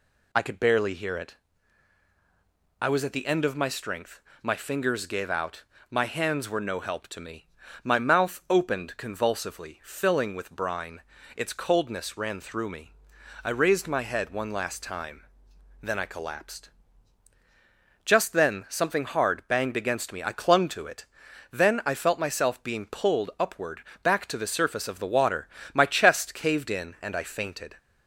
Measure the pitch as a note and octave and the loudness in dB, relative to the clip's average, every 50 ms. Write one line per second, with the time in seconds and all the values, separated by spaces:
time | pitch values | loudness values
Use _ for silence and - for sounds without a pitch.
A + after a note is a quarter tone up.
0 | _ _ _ _ _ _ _ A#2 - - G2+ - A#2+ A#2 A#2 A2 G#2 G2+ F#2 E2+ | _ _ _ _ _ _ _ -2 -2 -2 -4 2 4 4 4 4 2 0 -4 -4
1 | G#2 F#2+ F2+ E2+ E2+ - - _ _ _ _ _ _ _ _ _ _ _ _ _ | -6 -6 -6 -6 -8 -10 -16 _ _ _ _ _ _ _ _ _ _ _ _ _
2 | _ _ _ _ _ _ _ _ _ _ _ _ _ _ _ _ A2+ C3+ C#3 C#3 | _ _ _ _ _ _ _ _ _ _ _ _ _ _ _ _ 0 0 2 2
3 | C#3 C3+ - C3+ - C#3 D3+ D#3+ D3 C#3+ C3 D3 C#3 C3 - - - A2 F#2 E2+ | 0 -2 -4 -4 -2 0 0 2 2 0 0 0 -2 -2 -2 -6 -6 -6 -6 -6
4 | - - - - _ _ - _ - A#2 G#2+ - - - C#3 C#3+ B2+ B2+ B2 A2 | -8 -16 -20 -20 _ _ -20 _ -4 -2 -2 -2 -2 -4 -4 0 0 0 0 0
5 | F#2+ F2 G#2 G2 G2 F2+ F2+ E2 E2 E2 - - _ _ _ - - _ A#2 A#2+ | -4 -4 -2 -4 -2 0 -2 -2 -2 -4 -8 -16 _ _ _ -20 -18 _ -2 -2
6 | A#2+ A#2+ - D#3 E3 D#3 D3+ C#3+ B2 G#2+ G#2+ G#2+ G#2 G2+ F#2+ F2+ - G2 F2 E2 | -2 0 -2 -2 0 0 0 -2 -4 -4 -4 -4 -2 -2 -4 -4 -4 -4 -6 -6
7 | - - - F2 E2+ E2 D#2+ D#2+ _ _ _ _ - - - - _ B2+ A#2+ A#2+ | -8 -14 -14 -14 -14 -14 -16 -18 _ _ _ _ -20 -20 -20 -12 _ 0 0 2
8 | A#2+ C3+ D#3+ F3+ F#3 F#3 - - _ _ F#3 F3+ F3+ - A2 F#2 F2 E2 - - | 4 4 4 4 4 2 -2 -14 _ _ 4 4 4 4 -2 -4 -4 -10 -12 -10
9 | - A#2 G2+ F#2 A#2 A#2 A2+ - - G2 - - E2+ D#2+ D#2 _ - - - - | -10 -10 -2 2 2 2 2 0 -6 -8 -10 -10 -14 -16 -16 _ -20 -16 -6 0
10 | - F#3+ F3+ D3 A#2+ G#2 F#2+ F#2 F2+ - - - F#2+ F2+ F2+ F2 E2+ E2 E2 E2+ | 2 4 4 4 2 0 -4 -8 -10 -10 -4 -2 -2 -2 -2 -4 -6 -10 -12 -18
11 | _ _ - - - - - - A#2 - - - - - F3 F3 D#3+ B2 G#2+ F2+ | _ _ -20 -20 -20 -16 -8 -8 -8 -6 -6 -8 2 2 4 4 4 0 -6 -8
12 | - - - G#2+ G#2+ A2 G#2 F#2 - - - A2+ A2+ G#2 F2+ D#2 D#2 - - - | -8 -8 -8 -6 -6 -4 -4 -8 -10 -8 -6 -4 -4 -4 -6 -10 -14 -18 -20 -20
13 | _ _ - - - - - - - A#2 A#2+ A#2+ D3 F3+ G3 F#3 - E3+ D3 C3+ | _ _ -20 -20 -20 -20 -18 -8 -6 -4 0 2 4 4 4 2 0 -4 -4 -4
14 | A#2+ A2 A#2+ A2+ F#2+ E2+ F#2 G#2 G#2+ G#2+ G#2 G2 F#2 F2 - - - - F#2+ F2 | -2 -2 -2 -4 -4 -2 -4 -6 -6 -4 -4 -4 -4 -4 -6 -10 -10 -8 -8 -6
15 | E2 D#2 D2 C#2 - _ _ _ _ _ _ - - - - - - G#2 G#2+ G2+ | -8 -10 -12 -18 -20 _ _ _ _ _ _ -20 -20 -20 -20 -10 -6 -4 -4 -4
16 | F2+ - - F2+ E2 D#2+ D2+ D2+ - - - - - - _ _ _ _ _ _ | -4 -6 -6 -8 -8 -8 -8 -10 -12 -14 -16 -16 -18 -20 _ _ _ _ _ _
17 | _ _ _ _ _ _ _ _ _ _ _ _ _ _ _ _ _ _ _ _ | _ _ _ _ _ _ _ _ _ _ _ _ _ _ _ _ _ _ _ _
18 | _ - G#3 A3 - - - E3 D#3 C3 G#2+ F#2+ F#2 - - - E3 D#3 - D3+ | _ 4 4 6 4 4 6 6 6 6 4 0 -8 -8 -2 -2 -2 0 0 -2
19 | C3+ - - E3 B2 G2 F2+ - _ _ A#2+ B2+ C3 C3 A#2 A#2+ G#2+ B2 A#2+ A2 | -4 0 2 2 4 4 2 0 _ _ 0 0 0 0 -2 -2 0 0 -2 -2
20 | - - G#2 F2+ E2+ F#2 A2 - - - F3 F#3 F#3 D3+ - F#2 D#2 D#2+ - - | -4 -8 -8 -6 -6 -6 -6 -2 4 6 6 6 6 0 -4 -8 -8 -10 -12 -14
21 | - _ _ - - - - - - _ - B2 F3 G3+ A#3 A3 - C#3 C3+ - | -18 _ _ -20 -20 -20 -20 -20 -20 _ 2 4 4 4 4 2 -2 -2 -2 2
22 | - E3+ E3+ - D#3+ D3 - - C#3 B2+ A#2+ - _ B2 A#2 A2 G2+ _ - - | 2 2 2 2 -2 -4 0 2 0 0 0 -2 _ -6 -4 -4 -6 _ -8 0
23 | - G3+ F3 A#2+ G#2 F#2+ - - F3+ F#3 - - F#2 E2 D#2+ - - - - - | 2 2 4 2 0 -2 -2 -2 -2 -2 -2 -10 -8 -8 -8 -12 -16 -20 -20 0
24 | _ - - - - - - A2+ G#2+ - - - E3 D3 - G#2+ - - F#2+ F#2 | _ 2 2 2 0 -6 -6 -6 -4 -4 0 0 0 0 0 -4 -6 -8 -6 -6
25 | G2+ F#2 G#2+ C3+ C3+ A#2 F#2+ D2+ - _ - - - - - C#3 C#3+ - - - | -4 2 4 4 4 4 2 -2 -6 _ -18 -18 -18 -2 4 4 4 4 6 8
26 | G#3+ F#3 D#3 - - - - - - D#3+ D#3 D3+ C3+ - G#2 F#2 F2 E2+ F2 - | 8 8 8 6 -6 -8 -10 0 2 2 2 2 0 -2 -4 -4 -4 -8 -12 -10
27 | - G#2 F#2 F2 E2 - - - G#2 G2 F2+ - E2+ - - - _ _ _ _ | -8 -4 -4 -4 -4 -4 -6 -6 -6 -6 -8 -12 -14 -14 -16 -20 _ _ _ _
28 | _ | _